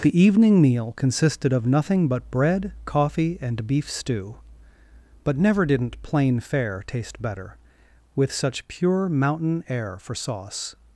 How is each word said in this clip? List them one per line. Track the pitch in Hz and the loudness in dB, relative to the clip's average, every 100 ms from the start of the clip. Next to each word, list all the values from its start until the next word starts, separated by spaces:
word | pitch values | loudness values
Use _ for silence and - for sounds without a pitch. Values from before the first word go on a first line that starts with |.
The | 147 170 | 2 6
evening | 196 202 220 196 | 6 6 6 8
meal | 139 120 113 - | 6 4 -4 -2
consisted | 131 - 160 - 139 | -2 2 0 2 0
of | 127 117 | 0 2
nothing | 143 147 190 156 | 0 2 0 2
but | 123 - | 0 -4
bread, | 127 147 190 196 - | 0 0 0 -4 -10
coffee, | - 147 147 - 160 175 | -4 0 0 0 -2 -2
and | 123 110 107 | -6 -6 -2
beef | 139 - | -2 -2
stew, | - - 113 95 120 - - - _ - - _ - | -8 -4 -4 -6 -16 -20 -20 -20 _ -20 -20 _ -6
but | - 139 | -4 2
never | 202 202 | 2 2
didn't | 160 135 120 - | 2 0 0 -6
plain | - 151 135 120 | -2 2 2 0
fare | - 143 113 95 - | -2 -2 -2 -6 -8
taste | 123 107 - | -8 -8 -8
better, | 117 95 92 - _ _ _ _ _ | -8 -8 -12 -18 _ _ _ _ _
with | - 135 | -2 -2
such | - 139 - - | 0 -4 -4 -14
pure | - 180 185 190 | -2 0 0 0
mountain | 143 139 156 160 165 - | 2 0 0 -2 -2 -4
air | 127 104 98 | -6 -6 -10
for | - | -10
sauce. | 120 - 104 101 - - - _ | -8 -8 -8 -10 -12 -12 -14 _